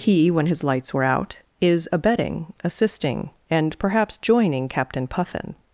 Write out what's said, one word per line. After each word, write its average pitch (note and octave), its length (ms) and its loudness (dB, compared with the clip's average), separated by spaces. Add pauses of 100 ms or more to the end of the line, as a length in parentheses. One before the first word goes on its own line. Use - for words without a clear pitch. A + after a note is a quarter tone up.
He, F3 300 4
when D#3+ 160 2
his E3 160 -2
lights C3 320 -2
were C3+ 80 2
out, C3 380 0 (200)
is E3+ 300 2
abetting, F3 600 -2 (100)
assisting - 680 -2 (220)
and D#3 280 0
perhaps G#3 380 0
joining D#3 540 0
Captain C3 380 -4
Puffin. - 480 -6 (180)